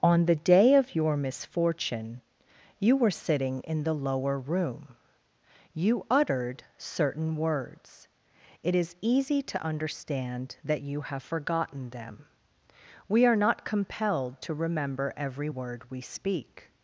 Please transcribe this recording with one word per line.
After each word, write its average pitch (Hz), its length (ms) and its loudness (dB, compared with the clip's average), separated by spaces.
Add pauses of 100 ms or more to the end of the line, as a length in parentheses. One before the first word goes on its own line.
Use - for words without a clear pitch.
On 170 220 6
the 170 100 4
day 180 380 6
of 277 220 4
your 156 200 2
misfortune, 135 1040 -4 (580)
you 226 160 4
were 254 160 4
sitting 131 500 -2
in 156 220 -2
the 160 100 0
lower 139 460 -2
room; 135 560 -4 (800)
you 202 340 0
uttered 131 540 0 (120)
certain 160 600 -2
words; 151 720 -6 (560)
it 180 100 0
is 175 280 0
easy 269 420 2
to - 200 -6
understand 131 1000 -4
that 151 180 -2
you 143 200 -6
have 135 200 -8
forgotten 147 680 -4
them. 113 380 -12 (840)
We 233 160 4
are 240 100 6
not 208 300 2
compelled 185 760 -2
to - 120 -6
remember 143 640 -2
every 143 320 -4
word 123 420 -6
we 127 120 -8
speak. - 680 -6 (140)